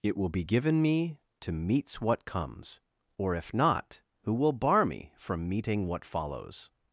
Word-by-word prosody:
It 105 -1 0
will 95 -2 0
be 90 +1 -2
given 125 - +3
me 160 0 +2 0.2
to - - -5
meets 90 - -1
what - - +1
comes; - - -6 0.4
or 95 -3 0
if 80 -1 -8
not, - - +2 0.2
who 105 - 0
will 150 +6 +4
bar 120 - +5
me - - -7
from 85 +1 -4
meeting 105 -1 -1
what 85 0 -5
follows 75 -4 -7
105 Hz, 175 wpm, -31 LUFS, 85-140 Hz, 0.4 s, bar